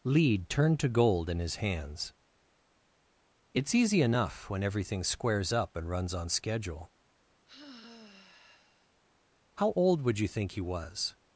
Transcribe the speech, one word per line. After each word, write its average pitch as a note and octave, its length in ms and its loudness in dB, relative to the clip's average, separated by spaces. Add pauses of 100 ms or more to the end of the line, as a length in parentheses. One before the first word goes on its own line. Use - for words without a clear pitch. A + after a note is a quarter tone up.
Lead C3 460 2
turned D#3 300 2
to C#3+ 100 0
gold G#2+ 400 4
in E2+ 80 -2
his E2+ 200 -4
hands. D#2 560 -6 (1400)
It's C#3 220 -2
easy G#3+ 260 4
enough A#2 480 0
when G2 140 -2
everything G2 400 -2
squares G#2 500 -2
up A#2 220 -2
and E2+ 120 -6
runs F2+ 280 -2
on E2+ 120 -6
schedule. F#2 640 -6 (2750)
How G#3 180 0
old F3+ 260 4
would A#2 160 2
you G#2 80 2
think G2+ 260 -4
he G2+ 100 -6
was? F2 560 -6 (180)